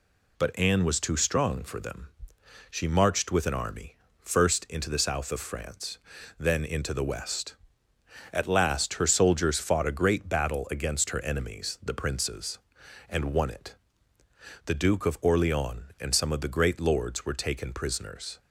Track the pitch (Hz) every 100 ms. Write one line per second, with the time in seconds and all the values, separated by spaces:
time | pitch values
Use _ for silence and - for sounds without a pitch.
0 | _ _ _ _ 85 - 92 98 85 -
1 | - - - 90 131 64 60 57 50 -
2 | - - - _ - - - - 82 85
3 | 101 - - 90 78 65 57 50 - _
4 | _ _ - 87 87 - - 80 73 73
5 | - 69 67 73 - 60 52 - - -
6 | - - - - 76 82 78 78 71 69
7 | 69 62 - - - - - _ _ _
8 | _ - - - 82 95 85 71 - -
9 | 85 - 92 85 82 76 - 82 73 71
10 | 92 104 87 82 76 71 - 71 78 73
11 | - - - 71 60 50 50 - - -
12 | - 67 - 50 - - _ _ - -
13 | - 76 71 78 69 - - - _ _
14 | _ _ _ _ - - - 73 95 101
15 | 85 - 85 85 85 76 64 60 62 -
16 | 69 - 78 76 67 71 85 - 82 71
17 | 60 - - 71 - 69 - - - -
18 | 52 50 - - _